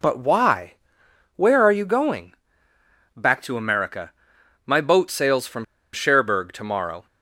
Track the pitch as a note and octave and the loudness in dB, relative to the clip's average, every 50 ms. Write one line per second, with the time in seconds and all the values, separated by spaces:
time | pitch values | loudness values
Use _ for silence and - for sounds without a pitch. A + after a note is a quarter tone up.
0 | - D#3 - B2+ B2 C3+ E3+ A3 B3 G#3+ A2+ F2+ F2+ - _ _ _ _ _ _ | 0 -2 -4 -2 0 2 2 4 4 2 0 0 -4 -16 _ _ _ _ _ _
1 | _ _ _ _ _ _ _ - F3+ A3+ C4+ C4+ A3+ G#3 G#3 G3+ G#3 F#3 A3+ B3+ | _ _ _ _ _ _ _ 0 2 4 4 6 4 4 4 2 -2 -2 -2 -2
2 | D4 D4+ F3 G2 E2+ F#2 _ _ _ _ _ _ _ _ _ _ _ _ _ _ | 0 -2 -4 -6 -10 -16 _ _ _ _ _ _ _ _ _ _ _ _ _ _
3 | _ _ _ - - B2+ C3 - - - B2 A#2 A2 A2 G#2 G2+ F#2+ - - G2 | _ _ _ -2 0 0 0 0 -4 -8 -8 -6 -2 -2 -2 -2 -2 -4 -8 -14
4 | E2+ - _ _ _ _ _ _ _ _ _ _ _ - C#3 D#3 D3+ C#3 E3+ F#3+ | -14 -14 _ _ _ _ _ _ _ _ _ _ _ -2 -2 -2 2 2 2 2
5 | F3+ - - - D3 C3+ C3+ B2+ - - - A#2 A2+ _ _ _ _ _ - - | 2 -2 -4 -2 0 0 0 0 -2 -8 -10 -12 -12 _ _ _ _ _ -12 -4
6 | - D3 C#3 C3+ A#2+ G#2+ G#2 F#2+ F2+ F2 - - G#2+ G#2 G#2 G2 F2+ E2+ E2 F2 | 0 2 2 4 2 2 -2 -2 -2 -8 -14 -14 -8 -6 -4 -4 -4 -6 -8 -12
7 | _ _ _ _ | _ _ _ _